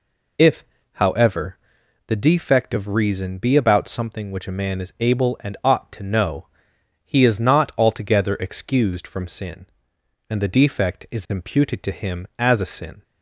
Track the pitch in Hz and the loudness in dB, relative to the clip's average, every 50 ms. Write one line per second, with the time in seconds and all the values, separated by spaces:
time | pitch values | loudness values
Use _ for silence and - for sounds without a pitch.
0 | _ _ _ _ _ _ _ - 160 160 - - _ _ _ _ _ _ _ - | _ _ _ _ _ _ _ 6 6 6 6 2 _ _ _ _ _ _ _ 0
1 | 104 95 - - 120 110 - 85 80 92 - _ _ _ _ _ _ _ _ _ | 0 0 2 4 2 2 2 -2 -6 -6 -10 _ _ _ _ _ _ _ _ _
2 | _ - 113 101 104 151 175 170 - - 139 127 - _ 120 110 98 104 98 113 | _ -4 -4 2 2 2 2 2 2 2 2 2 2 _ -6 -6 -4 -2 -2 0
3 | 110 104 98 95 95 92 92 92 - 123 135 147 123 113 104 101 - - - - | 0 0 -2 -2 -4 -6 -6 -4 0 2 2 4 4 4 4 4 2 -2 -6 -6
4 | 117 113 - 107 104 98 98 95 - 95 92 95 98 98 95 95 92 - _ _ | -6 -6 -8 -10 -10 -8 -8 -8 -6 -6 -6 -4 -4 -4 -4 -4 -6 -8 _ _
5 | 117 120 123 120 131 123 117 - - 104 104 - - 131 131 - - _ - - | 0 0 2 2 0 -2 -2 -4 -8 -10 -10 -2 2 2 2 0 -2 _ -14 -12
6 | 101 98 104 110 101 82 73 69 - _ _ _ _ _ _ _ _ _ _ _ | -6 -2 0 0 0 0 -4 -8 -12 _ _ _ _ _ _ _ _ _ _ _
7 | _ _ - 139 127 120 107 104 117 127 139 151 147 - - - 113 113 - - | _ _ 2 4 4 4 4 2 2 2 2 2 2 -2 0 2 2 2 2 -2
8 | 104 - 110 101 95 98 101 - 95 - - - - - 135 127 117 98 87 87 | -2 0 0 2 2 0 -4 -4 -6 -8 -10 -14 -8 -2 0 0 0 0 -2 -6
9 | - - - 95 92 92 - - 101 87 82 - 90 _ _ _ _ _ _ _ | -10 -10 -10 -8 -8 -8 -10 -10 -10 -10 -10 -14 -18 _ _ _ _ _ _ _
10 | _ _ _ _ _ _ 110 104 101 92 - 127 143 143 - - 98 90 - _ | _ _ _ _ _ _ -4 -2 -2 2 4 2 2 2 2 -2 -4 -4 -4 _
11 | - _ - 113 - _ 104 95 - - - 143 143 - 120 101 - 98 90 - | -16 _ -10 -10 -6 _ -8 -8 -8 -2 0 0 0 0 -4 -6 -6 -8 -8 -6
12 | - 95 90 87 92 - _ - 120 123 123 104 95 - - - 87 80 - 101 | -6 -6 -6 -6 -10 -14 _ -2 0 2 2 2 0 -6 -6 -10 -12 -12 -14 -18
13 | _ _ _ _ | _ _ _ _